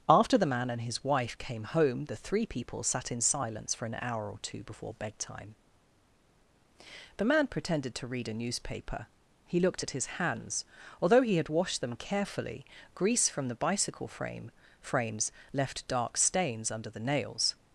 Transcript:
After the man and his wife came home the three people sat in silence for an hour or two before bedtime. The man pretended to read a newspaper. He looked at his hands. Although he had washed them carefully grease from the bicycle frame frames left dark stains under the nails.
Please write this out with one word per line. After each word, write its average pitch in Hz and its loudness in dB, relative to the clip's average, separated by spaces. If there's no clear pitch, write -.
After 208 10
the 202 6
man 123 0
and 120 -4
his 117 -6
wife 131 2
came 113 -8
home 139 4
the - -6
three 214 0
people 120 -6
sat - -2
in 120 -4
silence 113 0
for - -4
an 113 -4
hour 113 -4
or 101 -10
two 107 -8
before 107 -10
bedtime. 107 -10
The 196 0
man 294 6
pretended 147 -2
to 123 -6
read 120 -4
a 110 -4
newspaper. - -4
He 175 2
looked 175 2
at - -6
his 135 -4
hands. 113 -4
Although 226 8
he 214 4
had 156 2
washed 165 0
them 120 -4
carefully 135 -4
grease 226 2
from 135 -2
the 120 -2
bicycle 147 -2
frame 117 -8
frames 113 -2
left - -2
dark 120 0
stains 120 0
under 110 -6
the 104 -10
nails. 117 0